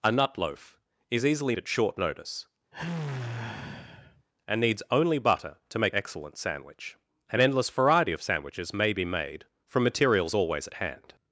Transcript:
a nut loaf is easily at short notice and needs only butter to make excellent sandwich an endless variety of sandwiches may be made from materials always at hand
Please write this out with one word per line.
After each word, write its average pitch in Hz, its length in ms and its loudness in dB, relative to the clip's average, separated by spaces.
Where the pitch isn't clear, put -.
a 110 80 4
nut 135 240 2
loaf 76 440 -6
is 117 120 0
easily 143 340 2
at - 120 -8
short - 280 0
notice - 520 -4
and 107 120 -2
needs 113 220 2
only 156 280 2
butter 101 380 0
to 113 100 -4
make 104 160 2
excellent 76 440 -6
sandwich 73 600 -10
an 110 100 0
endless 131 300 4
variety 143 440 4
of 78 100 -6
sandwiches 82 500 -4
may 107 200 0
be 92 120 0
made 82 400 -6
from 127 160 2
materials 113 500 4
always 82 340 0
at - 100 -14
hand - 400 -8